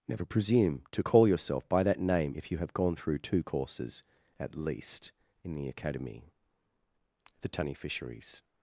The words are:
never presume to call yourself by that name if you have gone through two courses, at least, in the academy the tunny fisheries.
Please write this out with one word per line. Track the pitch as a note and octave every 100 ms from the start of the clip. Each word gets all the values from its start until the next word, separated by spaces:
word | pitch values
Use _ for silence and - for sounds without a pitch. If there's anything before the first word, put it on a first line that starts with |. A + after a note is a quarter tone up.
| -
never | A#2
presume | F#2 A2+ G2+ A#2+ F#2+ C2+ -
to | -
call | - A2+ A2+
yourself | F2 - C2+ -
by | F2+
that | G2 -
name | F#2 F2+ D2
if | C#2+ -
you | E2
have | E2+
gone | - F2+ D#2+
through | - D2
two | - F#2
courses, | - C#2+ C2 - A#1+ - _ _ _ _
at | C#2+ D2
least, | D#2 B1+ - - - _ _ _
in | F2
the | D2+ C#2
academy | - D#2 B1+ C2 A1 - _ _ _ _ _ _ _ _ _ _ _
the | -
tunny | - D2
fisheries. | C2+ D2 - B1 A1+ - - _ _